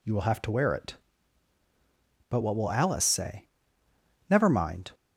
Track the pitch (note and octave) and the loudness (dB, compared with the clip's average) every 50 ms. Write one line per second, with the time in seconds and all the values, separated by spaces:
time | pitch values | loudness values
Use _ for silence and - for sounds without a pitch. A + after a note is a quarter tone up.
0 | _ A2 G#2+ G2+ F2 A2+ A2 - - - G#2+ B2 C#3+ A#2 C#2+ - - - - - | _ -2 -2 0 0 0 -2 0 -2 -4 -2 0 0 0 -2 -2 -6 -12 -18 -18
1 | _ _ _ _ _ _ _ _ _ _ _ _ _ _ _ _ _ _ _ _ | _ _ _ _ _ _ _ _ _ _ _ _ _ _ _ _ _ _ _ _
2 | _ _ _ _ _ _ - B2 A2+ G#2+ G#2 A2 G#2+ G2+ G2 A#2+ D#3 F#3+ - - | _ _ _ _ _ _ -2 -2 0 0 -2 0 -2 0 0 0 0 0 0 0
3 | - - - - F#2 - G2 G2+ _ _ _ _ _ _ _ _ _ _ _ _ | 0 0 0 -2 -4 -10 -10 -14 _ _ _ _ _ _ _ _ _ _ _ _
4 | _ _ _ _ _ _ F#3+ G#3 A3 G3 C3+ F#2 E2 D#2 F2 F#2 F2+ - - _ | _ _ _ _ _ _ 4 4 6 4 4 4 2 -2 -6 -10 -14 -16 -20 _
5 | _ _ _ | _ _ _